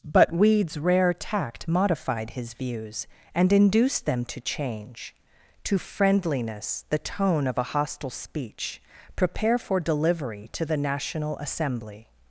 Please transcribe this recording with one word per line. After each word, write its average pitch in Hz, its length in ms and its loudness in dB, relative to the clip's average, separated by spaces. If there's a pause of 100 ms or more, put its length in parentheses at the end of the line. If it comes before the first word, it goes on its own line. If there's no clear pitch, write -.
But 156 280 6
Weed's 202 460 4
rare 180 360 4
tact - 540 -4
modified 165 640 0
his 117 220 -8
views, 113 540 -6 (260)
and 185 200 4
induced 202 520 4
them 123 200 0
to - 160 -10
change 113 760 -8 (480)
to 202 140 0
friendliness 151 1120 0
the 151 100 0
tone 170 480 0
of 127 100 0
a 127 60 0
hostile 147 460 -4
speech - 720 -8 (340)
prepare 220 420 2
for 190 220 -2
delivery 151 760 -2
to 165 120 -4
the 151 120 0
National 143 600 -4
Assembly. 113 720 -6 (240)